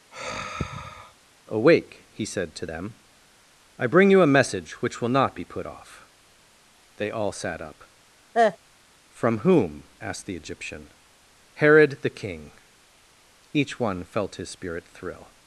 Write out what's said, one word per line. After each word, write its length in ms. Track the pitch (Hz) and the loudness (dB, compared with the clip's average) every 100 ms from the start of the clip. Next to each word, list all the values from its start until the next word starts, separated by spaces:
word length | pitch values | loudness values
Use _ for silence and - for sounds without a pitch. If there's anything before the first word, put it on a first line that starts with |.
| _ - - - - - - - - - - _ _ _ - | _ -14 -10 -10 -10 -8 -8 -8 -16 -20 -20 _ _ _ -8
"Awake!" 560 | 107 135 139 - - _ | 4 6 6 2 -20 _
he 140 | - 110 | -10 -6
said 280 | - 82 | -6 -8
to 120 | - | -8
them; 320 | 87 80 101 113 _ _ _ _ _ _ _ - | -10 -10 -12 -14 _ _ _ _ _ _ _ -6
"I 80 | 127 | 2
bring 240 | 165 196 | 4 6
you 100 | 196 | 6
a 140 | 160 | 6
message 480 | 139 123 98 80 - | 4 2 -2 -10 -6
which 180 | 120 - | -6 -4
will 100 | 117 | 0
not 260 | 135 113 - | 2 0 -2
be 80 | |
put 220 | 87 98 82 | -12 -10 -12
off." 420 | - - - - _ _ _ _ _ _ _ _ - | -14 -20 -20 -20 _ _ _ _ _ _ _ _ -8
They 160 | 104 | -6
all 180 | 110 101 | -4 -6
sat 320 | - 98 80 | -4 -8 -8
up. 220 | 78 - - _ _ _ _ 233 220 - _ _ _ _ _ | -12 -16 -20 _ _ _ _ 2 2 0 _ _ _ _ _
"From 280 | - 120 113 | -4 -2 0
whom?" 440 | 175 175 90 73 - _ | 4 4 2 -6 -20 _
asked 240 | 104 - - | -12 -12 -12
the 100 | 87 | -12
Egyptian. 560 | 76 90 - 80 76 _ _ _ _ _ _ - | -12 -14 -14 -14 -18 _ _ _ _ _ _ 0
"Herod 460 | 151 156 147 131 | 6 8 6 2
the 80 | 127 | -6
king." 440 | - 107 80 76 - _ _ _ _ _ _ _ _ _ | -6 -12 -12 -16 -20 _ _ _ _ _ _ _ _ _
Each 260 | 151 135 - | -2 -2 -2
one 240 | 117 90 | -4 -4
felt 340 | 85 113 95 - | -6 -6 -6 -8
his 120 | 90 | -14
spirit 380 | - 90 82 - | -12 -10 -10 -14
thrill. 420 | - 90 80 - _ | -14 -14 -14 -20 _